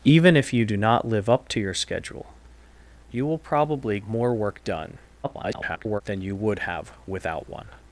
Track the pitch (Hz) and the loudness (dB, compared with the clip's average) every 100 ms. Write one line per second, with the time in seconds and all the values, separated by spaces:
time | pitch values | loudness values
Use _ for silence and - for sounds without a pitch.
0 | 135 160 180 156 127 120 113 101 110 117 | 8 8 8 6 4 0 2 2 4 2
1 | 117 110 101 127 - 117 98 92 - - | 2 -2 2 0 0 -4 -4 -4 -6 -6
2 | - - - - - - - - - - | -8 -14 -16 -20 -20 -20 -20 -20 -20 -20
3 | - 120 143 160 - 147 151 143 117 101 | -10 -4 -2 -4 -2 0 0 -2 -2 -4
4 | 101 113 123 117 104 - - 85 78 - | -4 -2 0 0 -4 -4 -6 -6 -8 -16
5 | - - - - - - - 82 110 104 | -20 -10 -10 -6 -6 -6 -8 -8 -6 -6
6 | - 98 95 98 107 95 - 85 - - | -4 -6 -6 -4 -2 -2 -6 -8 -10 -18
7 | - 95 90 80 - - - - - | -10 -8 -6 -8 -10 -16 -16 -20 -20